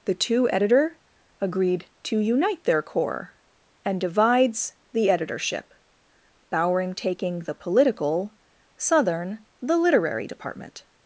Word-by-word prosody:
The 190 - 0
two 240 +5 +2
editor 255 - +3 0.4
agreed 185 -2 -1 0.2
to 220 - -1
unite 305 - +1
their - - +3
corps, - - -4 0.5
and 195 -1 -2
divides 230 +6 +3 0.2
the 225 -3 +2
editorship, 170 -4 -1 0.8
Bowring 185 +2 0
taking 180 -2 -3
the 150 -3 -7
political, 185 - +1 0.4
Southern 210 - +1 0.2
the 320 +7 +1
literary 345 +1 +2
department. - - -12
205 Hz, 110 wpm, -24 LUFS, 180-250 Hz, 0.8 s, editor